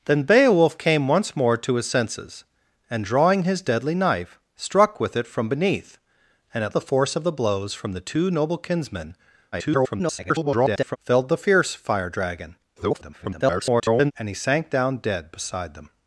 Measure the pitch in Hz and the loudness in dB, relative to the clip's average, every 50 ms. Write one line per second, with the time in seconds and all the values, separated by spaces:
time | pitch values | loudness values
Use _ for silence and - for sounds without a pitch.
0 | _ - 147 147 139 139 202 247 277 262 202 170 165 156 - - - 165 160 151 | _ 2 0 0 4 4 6 6 6 6 6 6 4 4 2 0 0 2 2 2
1 | 139 131 151 190 214 - - 156 131 117 117 117 - - 123 120 117 - - 131 | 2 2 2 2 0 -2 -4 0 2 2 2 2 0 -2 -2 -2 -2 0 0 0
2 | 117 110 - - - - - - _ _ _ _ _ _ _ _ _ _ 120 110 | 0 -2 -6 -12 -14 -16 -18 -20 _ _ _ _ _ _ _ _ _ _ -6 -6
3 | 104 92 120 135 156 180 196 196 170 185 190 175 - 139 117 110 127 151 165 185 | -4 0 2 4 4 4 4 2 0 -2 -2 -2 -2 -2 -2 0 -2 -2 -2 0
4 | 190 175 117 90 87 - - _ _ _ _ - - - - 190 208 208 208 - | 0 0 0 -2 -4 -10 -16 _ _ _ _ -14 -12 0 4 4 4 4 2 -4
5 | 117 98 - 120 117 - - 135 113 110 131 143 180 202 147 - - - - _ | -4 -2 -2 -4 -6 -4 -4 -4 -2 -2 -2 -2 0 -2 -2 -4 -6 -14 -20 _
6 | _ _ _ _ _ _ _ _ _ _ - 117 107 104 - 170 - - 139 131 | _ _ _ _ _ _ _ _ _ _ -6 -4 -4 -2 -2 -4 -4 0 0 2
7 | 139 - - 165 156 175 160 135 120 104 101 98 101 101 - - - 107 92 90 | 2 0 -2 -2 -4 -4 -2 0 0 0 0 0 -4 -6 -8 -8 -8 -6 -6 -6
8 | - - - 156 175 190 185 151 151 156 175 160 - - 175 170 147 - 104 90 | -8 -4 -2 0 0 2 2 0 0 -2 -2 -8 -4 -4 -4 -4 -4 -6 -8 -10
9 | 78 78 87 _ _ _ _ _ _ _ - - - 151 139 135 127 - - 196 | -10 -12 -16 _ _ _ _ _ _ _ -10 -6 -2 0 2 2 0 0 -2 -4
10 | 185 160 - - - - 151 160 156 147 139 113 127 120 104 - - - 139 _ | -4 -4 -4 -6 -4 -2 -2 0 0 0 2 2 2 2 2 0 -2 -4 -4 _
11 | _ - 123 127 131 131 165 160 - 202 196 185 151 - - - _ - 107 98 | _ 2 2 2 2 2 -2 0 2 2 4 4 2 0 -6 -8 _ -2 -2 -2
12 | 90 90 85 104 95 90 87 82 87 80 85 _ _ _ _ - - 196 - - | -2 -4 -4 -4 -4 -4 -6 -10 -14 -16 -18 _ _ _ _ -6 -4 -4 -4 -4
13 | - 139 117 - - 107 90 - - 131 - - - - 120 117 - 113 113 123 | -6 -20 -18 -10 -8 -8 -4 0 0 0 0 0 0 2 2 2 4 2 4 4
14 | 143 143 - - 110 104 95 - - 131 139 160 156 - - 131 127 131 135 117 | 2 2 0 -4 -6 -6 -6 -4 -2 0 0 0 0 -2 -2 0 0 0 -2 -2
15 | - 110 101 87 80 80 - - - - - 92 90 82 76 78 76 - _ _ | -2 -4 -4 -4 -6 -10 -14 -12 -10 -8 -8 -8 -8 -8 -12 -18 -20 -20 _ _
16 | _ | _